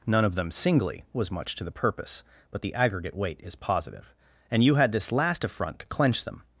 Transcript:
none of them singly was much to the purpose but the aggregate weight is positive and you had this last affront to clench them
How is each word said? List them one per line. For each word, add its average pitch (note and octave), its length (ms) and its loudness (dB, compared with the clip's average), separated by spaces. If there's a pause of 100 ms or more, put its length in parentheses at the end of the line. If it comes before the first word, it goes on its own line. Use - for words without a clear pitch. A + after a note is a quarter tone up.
none A2 200 4
of F2+ 100 0
them E2+ 160 -2
singly G2+ 520 2 (100)
was A#2+ 180 -2
much F2 240 -6
to - 80 -8
the E2 80 -8
purpose - 520 -4 (260)
but - 120 -8
the G2 120 -6
aggregate F#2+ 420 0
weight F#2 280 -4
is F2 120 -10
positive D#2+ 580 -4 (360)
and A#2 140 4
you C#3+ 120 6
had C#3 160 4
this G#2+ 200 0
last D#3 320 0
affront E2+ 360 -6
to - 60 -16
clench - 380 2
them - 200 -12 (160)